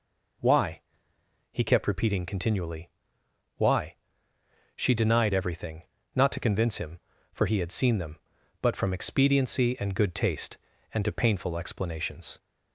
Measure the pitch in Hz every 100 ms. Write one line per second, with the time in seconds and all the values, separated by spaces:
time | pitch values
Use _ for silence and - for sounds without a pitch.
0 | _ _ _ _ 120 143 92 80 _ _
1 | _ _ _ _ _ - 117 117 - -
2 | 110 95 90 95 113 104 85 82 - _
3 | _ _ _ _ _ _ 107 131 80 _
4 | _ _ _ _ _ _ _ - - 117
5 | 110 117 110 95 92 85 85 80 - _
6 | _ 127 135 - 117 98 117 - 78 82
7 | _ _ _ - 95 104 87 - 131 110
8 | 80 76 _ _ _ _ 120 - 98 92
9 | - - 131 139 131 - 120 127 101 92
10 | 98 - 101 80 - - _ _ _ 113
11 | 101 - 117 101 90 82 82 - 90 82
12 | - - - - _ _ _